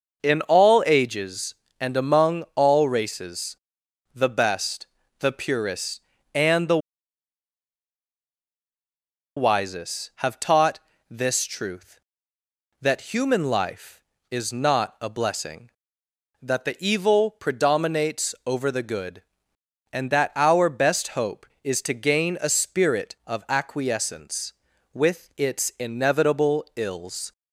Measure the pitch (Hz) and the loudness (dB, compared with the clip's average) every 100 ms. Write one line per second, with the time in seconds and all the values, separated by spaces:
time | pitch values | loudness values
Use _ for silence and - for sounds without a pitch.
0 | _ _ 143 151 - 170 208 226 170 147 | _ _ 0 0 4 6 8 6 6 4
1 | 123 107 95 92 - - _ _ 127 131 | 2 -4 -8 -8 -12 -12 _ _ -4 -2
2 | 135 151 160 170 160 - 139 147 147 123 | 2 4 4 0 -6 2 4 4 4 0
3 | 110 - 90 87 - - _ _ _ _ | -2 -8 -12 -10 -12 -14 _ _ _ _
4 | _ 120 127 117 113 98 - - - _ | _ -2 -2 2 0 0 -6 -10 -16 _
5 | _ _ 139 131 - 127 104 90 - - | _ _ -4 -4 -4 -2 -2 -4 -8 -12
6 | _ _ _ 143 156 170 165 165 - _ | _ _ _ 0 2 2 2 0 -2 _
7 | _ _ _ _ _ _ _ _ _ _ | _ _ _ _ _ _ _ _ _ _
8 | _ _ _ _ _ _ _ _ _ _ | _ _ _ _ _ _ _ _ _ _
9 | _ _ _ - 123 104 98 92 87 - | _ _ _ 0 2 4 0 -8 -10 -10
10 | - - 135 - - 156 156 - _ _ | -12 -4 -6 -4 2 4 4 -2 _ _
11 | _ 117 127 - - - 104 90 _ _ | _ -6 -2 -2 -4 -8 -8 -10 _ _
12 | _ _ _ _ _ _ _ _ 135 131 | _ _ _ _ _ _ _ _ -2 -2
13 | - 226 269 240 143 110 90 - - - | -4 -4 0 0 2 0 -2 -8 -20 -20
14 | _ _ _ 123 110 123 147 131 107 _ | _ _ _ -8 -6 -2 0 2 -2 _
15 | 110 113 110 - 78 78 120 _ _ _ | -10 -2 -4 -4 -10 -12 -20 _ _ _
16 | _ _ _ _ 127 127 - - 190 214 | _ _ _ _ -4 -4 -4 -4 -2 0
17 | 196 208 214 _ - 123 143 151 165 160 | 2 2 2 _ -6 0 2 2 0 -2
18 | 156 - - - - 127 139 127 117 107 | -2 -4 -8 -6 -6 -2 -2 -4 -4 -6
19 | 92 90 _ _ _ _ _ _ _ 131 | -6 -14 _ _ _ _ _ _ _ -8
20 | 131 143 147 139 151 175 175 120 139 175 | 0 0 0 2 4 4 4 2 2 2
21 | - - 110 - _ _ 139 127 - 123 | -4 -4 -4 -6 _ _ -4 -4 -4 -2
22 | 143 151 170 175 147 - - 185 175 110 | 0 0 0 -4 -2 -2 -2 0 0 0
23 | - - - 113 - 135 - 147 131 110 | -6 -16 -8 -8 -2 -4 -2 -6 -4 -2
24 | - 80 73 - - _ _ _ _ 123 | -4 -8 -12 -10 -12 _ _ _ _ 0
25 | 156 180 _ - 139 120 - - 120 117 | 0 0 _ -4 -4 -2 -6 -6 -8 -2
26 | 135 143 151 143 147 151 - - 104 90 | 0 4 2 2 2 0 -4 -6 -4 -6
27 | 90 - - _ _ | -10 -12 -12 _ _